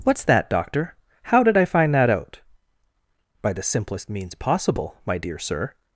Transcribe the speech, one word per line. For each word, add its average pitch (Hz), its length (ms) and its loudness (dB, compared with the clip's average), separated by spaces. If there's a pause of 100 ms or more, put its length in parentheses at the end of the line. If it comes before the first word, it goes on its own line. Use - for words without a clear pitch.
What's 269 200 0
that, 117 260 2
Doctor? 143 460 -4 (280)
How 247 200 4
did 220 120 4
I 190 100 6
find 160 280 2
that 127 160 4
out? 95 300 -2 (1040)
By 104 100 0
the 92 80 -6
simplest - 480 -6
means 95 240 -8
possible, - 720 -4
my 90 140 -2
dear 85 180 -8
sir. 80 360 -6 (220)